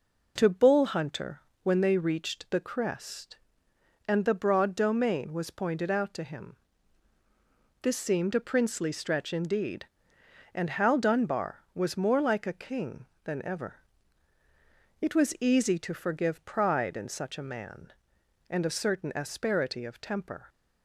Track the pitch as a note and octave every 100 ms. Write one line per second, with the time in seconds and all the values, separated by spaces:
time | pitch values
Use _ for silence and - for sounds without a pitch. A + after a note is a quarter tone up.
0 | _ _ _ - G#3+ F#3 B3+ C#4+ C4+ F3+
1 | D3 - - C#3+ _ _ F#3 F#3 F#3+ F#3+
2 | E3 D#3+ - - - F3+ - - A3 -
3 | - - - - _ _ _ _ _ _
4 | - G#3 G3+ F#3+ G3+ G3 G3 F#3+ G#3+ A3+
5 | A#3+ D#3+ D3+ D#3+ E3 - F3+ E3 F3 G3
6 | G3+ - D#3 C#3+ - - _ _ _ _
7 | _ _ _ _ _ _ _ _ B3+ B3
8 | - F3+ F3+ A3+ - B3+ A#3 - D#3+ D3
9 | - D3+ - E3 E3 G#3 D3 F2 - _
10 | _ _ _ - - - E3+ - G#3 C#4
11 | A3 A#3+ G3 B2+ C2 - _ - F3+ F#3+
12 | G3 C4 C#4+ G#3+ G3 E3+ - C4 D3 -
13 | B2+ _ - C#3+ - F3+ A#2+ - _ _
14 | _ _ _ _ _ _ _ _ _ _
15 | D#4 D#4+ D4 - B3 B3+ A3 F3 - E3
16 | F3 D#3+ E3 D#3 - - G3+ D3 A2 A2
17 | G2+ - C#3 - C3+ B2 G2 - - _
18 | _ _ _ _ _ F3+ E3 - A3 F#3
19 | D3+ D3 C#3+ - A3+ G3 C3 B2 A#2+ -
20 | - G3+ - - - _ _ _